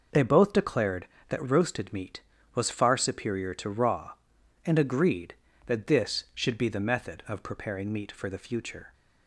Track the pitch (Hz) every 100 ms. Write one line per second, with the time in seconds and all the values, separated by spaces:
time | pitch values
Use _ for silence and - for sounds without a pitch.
0 | _ 151 117 147 202 - - 127 104 90
1 | - _ _ - 127 143 175 - 101 98
2 | 92 - _ _ _ - 113 - 123 127
3 | - - 113 95 92 87 107 101 120 87
4 | 76 - _ _ _ _ - 160 139 127
5 | 175 90 85 - _ _ - 117 104 143
6 | 101 - - - - 113 117 104 104 123
7 | - 82 - 101 - 101 - 95 101 107
8 | 101 - 101 92 - 117 - 90 - _
9 | _ _